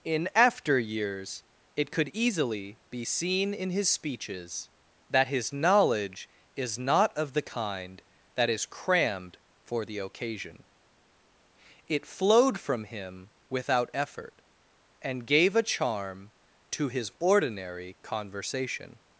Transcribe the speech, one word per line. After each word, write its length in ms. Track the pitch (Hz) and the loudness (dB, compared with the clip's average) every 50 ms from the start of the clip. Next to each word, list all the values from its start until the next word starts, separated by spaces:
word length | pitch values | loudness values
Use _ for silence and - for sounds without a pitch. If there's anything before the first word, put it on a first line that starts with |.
| _ | _
In 260 | 165 160 156 165 175 - | -2 -2 -2 -2 2 4
after 460 | 214 240 254 - - _ 156 139 127 | 6 6 6 4 0 _ 2 2 2
years 640 | 117 107 107 107 104 101 98 95 98 - - - _ _ _ _ _ _ _ | 2 0 -2 -2 -2 -2 -4 -6 -10 -10 -12 -14 _ _ _ _ _ _ _
it 160 | - 147 - | -4 -4 -2
could 180 | - 165 151 143 - | 0 -2 -2 -2 0
easily 680 | 214 233 240 208 170 139 120 110 104 98 98 107 _ _ _ | 0 0 0 2 2 0 0 0 -4 -6 -10 -14 _ _ _
be 160 | - 123 120 | -8 -6 -4
seen 480 | - - - 165 180 185 190 196 202 202 | -4 -4 -4 -2 0 0 0 0 -2 -2
in 160 | - 185 185 | -4 -4 -2
his 200 | 175 196 202 - | -2 0 0 0
speeches 800 | - - - 156 127 - - - 98 92 87 87 - - - _ _ _ _ _ _ _ _ _ | -2 -2 -2 -6 -6 -6 -6 -8 -8 -10 -10 -10 -12 -12 -12 _ _ _ _ _ _ _ _ _
that 200 | 135 131 135 123 | 4 4 4 4
his 240 | 139 127 113 - | 0 -2 -2 -2
knowledge 760 | 143 143 147 175 196 208 185 143 117 107 101 98 92 - - _ _ _ _ _ _ | -4 0 4 4 6 6 6 4 4 2 0 -4 -6 -12 -16 _ _ _ _ _ _
is 220 | - 127 117 107 120 | -6 -6 -6 -6 -4
not 380 | 127 131 147 175 208 220 - | 0 2 4 4 4 2 0
of 160 | 151 156 139 | -4 -6 -2
the 100 | 127 147 | -4 -4
kind 640 | 143 - - 123 110 104 98 95 92 92 95 92 _ _ _ _ _ _ _ | -4 -4 -6 -4 -4 -4 -4 -6 -8 -10 -14 -18 _ _ _ _ _ _ _
that 140 | - 120 117 | 0 2 2
is 160 | 113 107 - | 2 -2 -4
crammed 720 | - - - - - 180 175 151 117 101 95 90 90 - _ _ _ _ _ _ | -10 -10 -8 0 2 4 4 4 2 0 -2 -6 -10 -16 _ _ _ _ _ _
for 200 | - 123 117 107 | -4 -4 -4 -4
the 140 | 101 107 101 | -4 -4 -6
occasion. 680 | 98 98 - - 123 117 110 98 - 85 80 - - _ _ _ _ _ _ _ _ _ _ _ _ _ _ _ _ _ _ _ - - - - _ - | -6 -6 -6 -6 -6 -6 -6 -6 -10 -12 -14 -18 -20 _ _ _ _ _ _ _ _ _ _ _ _ _ _ _ _ _ _ _ -20 -20 -20 -20 _ -4
It 180 | 156 143 - | -4 -4 -4
flowed 540 | - - - 185 202 214 233 262 269 208 185 | -6 -6 0 4 6 8 8 8 6 2 -2
from 240 | - - 131 113 107 | -2 -2 -2 -2 -2
him 460 | - 117 104 95 92 92 92 92 104 _ _ _ _ | -8 -8 -8 -8 -8 -10 -12 -16 -18 _ _ _ _
without 400 | 131 127 123 - 131 123 123 - - | -4 -2 0 2 2 2 2 0 -2
effort, 480 | 135 143 - - - - - _ _ _ _ _ _ _ _ _ _ _ _ _ _ | -4 -4 -4 -6 -14 -14 -14 _ _ _ _ _ _ _ _ _ _ _ _ _ _
and 240 | - 139 131 127 120 | -6 -6 -6 -6 0
gave 300 | 113 147 151 170 190 185 | 4 6 6 6 6 4
a 60 | 226 | 2
charm 680 | 220 - - - 151 123 110 101 98 95 95 95 98 107 _ _ _ _ _ _ _ _ | 2 2 -2 0 0 0 0 -2 -4 -6 -8 -12 -14 -18 _ _ _ _ _ _ _ _
to 160 | - - 151 | -4 -2 -2
his 240 | 127 113 131 113 - _ _ | -2 -2 -4 -6 -6 _ _
ordinary 760 | 165 180 202 208 165 127 107 98 92 90 90 90 90 92 - _ | 4 6 6 6 4 2 -4 -6 -8 -8 -8 -8 -10 -12 -12 _
conversation. 960 | - - 117 107 104 98 95 101 95 - - 131 131 123 - - - - - 113 _ _ _ | -10 -6 -6 -6 -6 -6 -8 -8 -6 -4 -4 -4 -4 -4 -6 -8 -10 -14 -18 -20 _ _ _